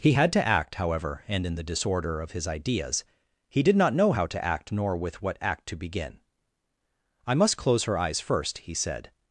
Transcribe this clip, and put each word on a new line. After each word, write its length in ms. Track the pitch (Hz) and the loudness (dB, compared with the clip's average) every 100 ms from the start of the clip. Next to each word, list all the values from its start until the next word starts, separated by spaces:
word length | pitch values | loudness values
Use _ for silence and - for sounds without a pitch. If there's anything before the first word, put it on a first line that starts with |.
He 120 | 151 | 6
had 200 | 139 165 | 6 4
to 160 | 202 110 | 2 2
act, 280 | 95 73 | 2 0
however, 500 | - 87 82 78 69 - | -4 -2 0 -4 -8 -4
and, 180 | 98 | -2
in 100 | 90 | -2
the 80 | 82 | -4
disorder 580 | 80 82 - 92 82 80 | -4 -4 0 0 -2 -4
of 100 | 80 | -6
his 160 | 90 82 | -6 -6
ideas, 560 | 78 127 110 67 - - _ _ _ _ | -4 -2 -2 -2 -6 -6 _ _ _ _
he 140 | 143 | 2
did 120 | 143 | 4
not 180 | 196 170 | 6 4
know 200 | 131 208 | 4 2
how 160 | 117 82 | 2 0
to 180 | 98 | -2
act 260 | 87 78 - | -2 -4 -4
nor 240 | 104 101 | -2 -2
with 280 | 87 87 - | -2 -4 -4
what 160 | 98 - | -6 -4
act 240 | 104 82 - | -4 -6 -8
to 60 | |
begin: 440 | 82 85 90 71 52 _ _ _ _ _ _ _ _ _ _ - | -10 -6 -6 -8 -12 _ _ _ _ _ _ _ _ _ _ -2
"I 60 | |
must 240 | 135 214 - | 2 2 2
close 280 | - 120 | 2 2
her 120 | - 90 | 2 0
eyes 240 | 87 78 | 0 -4
first," 380 | - 101 71 - | -2 -2 -2 -10
he 160 | - | -10
said. 340 | 80 - 64 - _ _ | -6 -4 -6 -12 _ _